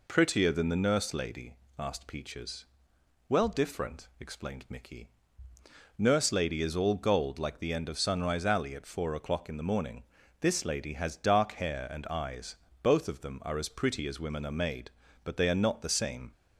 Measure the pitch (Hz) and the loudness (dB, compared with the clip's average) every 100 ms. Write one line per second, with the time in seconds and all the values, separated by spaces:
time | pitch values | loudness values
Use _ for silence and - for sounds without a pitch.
0 | - - 160 107 90 80 82 87 101 104 | 2 4 6 6 4 4 2 4 4 2
1 | - 76 60 60 60 - _ - 71 - | 0 -4 -4 -8 -14 -18 _ -8 -6 -6
2 | - 73 65 67 60 - - _ _ _ | -10 -12 -10 -10 -10 -12 -16 _ _ _
3 | _ _ _ 147 226 135 143 - 64 73 | _ _ _ 2 2 0 -2 -2 -6 -6
4 | - _ - - 73 67 - 62 - 60 | -18 _ -14 -8 -8 -8 -12 -14 -12 -16
5 | 60 _ _ - - - - - - - | -16 _ _ -20 -18 -20 -20 -20 -20 2
6 | 113 147 - 101 82 78 80 87 98 104 | 4 6 4 2 2 2 0 2 2 4
7 | 107 98 69 69 76 - 82 82 80 80 | 4 4 4 -2 -4 -2 -4 -2 -4 -2
8 | - 92 87 87 98 104 69 69 - - | 0 2 0 0 2 2 0 -10 -8 -4
9 | 82 76 - 87 - 76 85 104 71 58 | -2 -2 -2 -2 -2 -6 0 0 -2 -10
10 | - _ - _ 165 180 - 73 73 73 | -18 _ -20 _ 0 0 -2 -4 -4 -4
11 | 82 - 101 101 107 - 87 69 64 76 | -4 0 4 4 4 -2 -4 -4 -6 -8
12 | 73 82 67 64 - - _ - 113 156 | -6 -4 -4 -8 -12 -16 _ -2 2 2
13 | 127 73 71 67 - 76 78 - 131 - | 2 -8 -10 -8 -4 -4 -4 -2 -2 0
14 | 71 69 78 73 73 76 87 64 64 _ | -6 -4 -6 -4 -4 -2 -2 -2 -12 _
15 | - - 87 85 87 92 107 - 80 - | -20 -12 -8 2 2 4 2 0 -2 -2
16 | - 87 - _ _ | -2 -6 -12 _ _